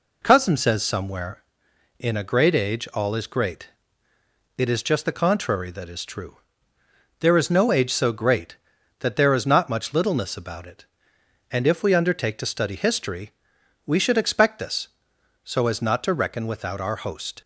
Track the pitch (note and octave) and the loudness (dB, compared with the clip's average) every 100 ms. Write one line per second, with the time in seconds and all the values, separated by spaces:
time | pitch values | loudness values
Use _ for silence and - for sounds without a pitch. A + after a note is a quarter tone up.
0 | _ _ - C4+ A#3+ D3+ C3 G#2+ - G2 | _ _ 6 6 6 2 2 0 -2 -4
1 | G2 F#2+ F2+ - _ _ _ _ _ _ | -4 -6 -8 -10 _ _ _ _ _ _
2 | A#2+ G#2+ G2 B2 D#3+ D3+ G2+ A2+ - A2+ | -4 -4 0 2 4 2 -2 -4 -6 -4
3 | G#2 A2 - B2+ G2+ - - _ _ _ | -2 -4 -4 -2 -2 -4 -20 _ _ _
4 | _ _ _ _ _ - B2 A#2 - D3+ | _ _ _ _ _ -4 0 0 0 -2
5 | - - F3 G#3 - G2 F#2 F2+ F2 F2 | -2 0 0 0 0 -4 -4 -10 -12 -12
6 | - - F2 _ _ _ _ _ _ _ | -12 -12 -12 _ _ _ _ _ _ _
7 | _ _ D#3+ F3 - F3 A#3+ D#3+ B2+ - | _ _ 4 4 4 2 4 2 2 2
8 | B2 G#2+ A#2 A2+ E2+ - _ _ _ _ | 0 2 2 2 0 -20 _ _ _ _
9 | B2+ C3 C#3+ C3 C3+ D3+ E3+ A2+ - D3+ | -4 2 4 4 4 4 4 -4 -2 -2
10 | G3+ D3 F#2+ - F2 E2+ F2 - _ _ | 0 -2 -4 -8 -10 -12 -14 -20 _ _
11 | _ _ _ _ _ B2 B2+ E3+ G3+ F3+ | _ _ _ _ _ 0 2 2 2 4
12 | F3 - A2+ G#2+ - - G#2 G2 A3 - | 2 0 -4 -4 -8 -4 -4 -2 -2 -2
13 | - F2 - _ _ _ _ _ - E3 | -6 -8 -12 _ _ _ _ _ -2 0
14 | - A#3 - - A3 - - - - _ | 2 0 0 2 2 2 -10 -8 -10 _
15 | _ _ _ _ - - A#2+ A2 A2+ A2 | _ _ _ _ -6 -2 0 0 -2 0
16 | - D#3+ F#2 A#2 A2+ A2 A2+ F#2+ F#2+ A2 | -2 -2 -4 -4 -6 -6 -6 -6 -6 -4
17 | - - - - | -6 -8 -12 -12